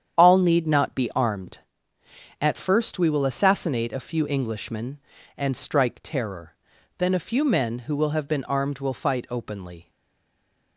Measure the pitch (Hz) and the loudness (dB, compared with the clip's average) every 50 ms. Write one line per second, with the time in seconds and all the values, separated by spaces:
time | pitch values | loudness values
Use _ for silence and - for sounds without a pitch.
0 | _ _ _ - 175 180 185 190 185 175 170 170 160 156 156 143 131 - _ - | _ _ _ 6 8 8 8 8 6 4 4 2 2 2 2 2 2 0 _ -2
1 | 123 113 - 127 127 113 104 95 92 85 - - _ _ _ _ _ _ _ _ | -2 0 0 0 0 0 0 -4 -8 -12 -14 -20 _ _ _ _ _ _ _ _
2 | _ _ - - - - - _ - 151 - - - - 190 226 226 - - - | _ _ -20 -20 -20 -20 -8 _ -2 -2 -2 -2 0 2 2 2 0 -2 -2 0
3 | 180 160 147 147 139 135 - - 208 190 196 - - 165 135 117 113 117 113 131 | 0 2 2 2 0 -2 0 2 2 2 2 2 -2 -2 -2 -2 -2 -4 -4 -8
4 | - - - 160 151 - 143 139 127 110 110 104 - - 113 107 113 127 143 143 | -10 -4 -2 -2 -2 0 0 -2 -2 -2 -4 -6 -6 -8 -6 -6 -6 -8 -10 -12
5 | _ _ - - - - _ - 139 139 131 - - - - 143 131 120 - - | _ _ -20 -20 -20 -20 _ -4 -4 -4 -2 -4 -6 0 2 2 2 2 -2 -8
6 | - - - 139 117 104 95 85 82 80 _ _ _ _ _ _ _ _ _ _ | -14 -4 -4 -2 -2 -2 -6 -10 -12 -16 _ _ _ _ _ _ _ _ _ _
7 | 175 185 185 180 - - 226 262 311 294 196 147 123 113 117 123 117 127 151 143 | -2 0 0 -2 -2 -2 -2 0 0 2 2 2 0 -2 -4 -6 -4 -4 -2 -2
8 | 151 151 151 156 143 147 156 139 - - 139 139 139 143 139 - 139 135 127 - | 0 0 0 -2 -2 -2 -4 -4 -2 -2 -2 -2 -2 -2 -4 -4 -4 -6 -6 -2
9 | - 147 135 127 - _ 123 123 - - 107 101 92 90 87 82 - _ _ _ | -2 -2 -2 -2 -4 _ -8 -8 -6 -8 -10 -10 -10 -12 -14 -16 -18 _ _ _
10 | _ _ _ _ _ _ _ _ _ _ _ _ _ _ _ | _ _ _ _ _ _ _ _ _ _ _ _ _ _ _